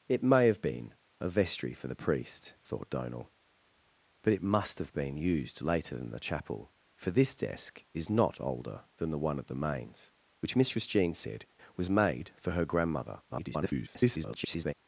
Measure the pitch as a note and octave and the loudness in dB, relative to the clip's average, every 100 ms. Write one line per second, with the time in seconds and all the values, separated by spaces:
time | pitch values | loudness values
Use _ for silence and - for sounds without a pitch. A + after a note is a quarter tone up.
0 | - B2 B2+ C3 A#2+ G#2 D2 A#1+ A#1 - | 2 2 6 8 8 6 -2 -4 -10 -16
1 | _ _ F2+ F#2+ F#2 - B1 C2 B1+ B1+ | _ _ 0 2 2 0 -4 -6 -8 -4
2 | - C#2 A#1+ - - - - - - C2 | 0 0 -2 -12 -14 -20 -8 -8 -4 -4
3 | B1 A#1+ A#1+ _ _ _ _ _ _ _ | -4 -8 -12 _ _ _ _ _ _ _
4 | _ _ A2 G2 F#2+ G#2 G2 - - D#2+ | _ _ 2 2 2 2 0 -6 -6 -4
5 | C#2 C#2+ F2 E2 B1 - D2 E2+ - B1 | -4 -2 0 0 -2 -4 0 0 -2 -8
6 | A#1+ A1+ - D2+ - G#1+ A1 _ _ _ | -8 -8 -6 -6 -6 -10 -10 _ _ _
7 | F#2+ F#2 C3+ - - - - - _ E2+ | 0 2 2 0 -6 -6 -10 -12 _ -6
8 | D#2+ G#2+ G2+ - C2 B1 A1 G1+ - _ | 0 4 4 2 -4 -4 -8 -12 -16 _
9 | E2 D2+ D2+ C#2+ - C2 D2+ C#2 A1+ - | -4 0 0 -2 -6 -4 -2 -4 -8 -16
10 | - _ _ _ - B2 C3 A#2 - G#2 | -20 _ _ _ 0 4 4 2 0 2
11 | F2 D#2+ - G#1+ - _ - - F2+ G2+ | 2 0 -8 -8 -14 _ -16 -6 0 4
12 | G2+ B1+ E2 _ - F2 E2 E2+ E2+ C#2+ | 4 0 -8 _ -2 0 2 2 2 0
13 | A1 G1+ _ B1 - D2+ - C2+ A1 - | -4 -12 _ -8 -4 -4 -2 -2 -4 2
14 | B2 F2 D2 - - E2+ D#2 - | 2 2 -6 -6 -4 -4 -4 -6